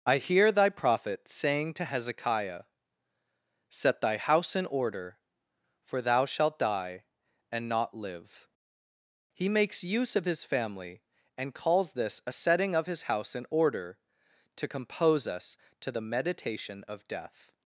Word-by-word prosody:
I 125 +2 +5
hear 190 +8 +6
thy 200 -1 +6
prophet 485 - 0
saying 150 +2 -1
to 180 - -3
Hezekiah, 115 - -3 1.1
Set - - +1
thy 110 - +2
house 155 - +3
in 185 -1 +1
order, 115 - -4 0.6
for 130 - -4
thou 125 +1 +4
shalt 155 +3 +1
die, 95 -6 -2 0.5
and 115 0 -4
not 115 0 0
live: 95 -6 -12 0.8
he 185 - -2
makes 210 -2 +2
use 230 +7 0
of 200 -4 +2
his 170 -4 -1
family, 100 -9 -4 0.3
and 130 +1 -5
calls 175 +4 +2
this 115 -4 -2
a 125 - -2
setting 170 +5 +3
of 160 +1 +1
his 175 -3 -2
house 105 - -2
in 125 0 -6
order, 150 - +1 0.6
to - - -4
compose 145 +3 +1
us 90 - -5 0.2
to - - -4
the 115 - -4
meditation 110 - -3
of 105 -1 -12
death. - - -10
135 Hz, 145 wpm, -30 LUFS, 110-175 Hz, 1.1 s, hear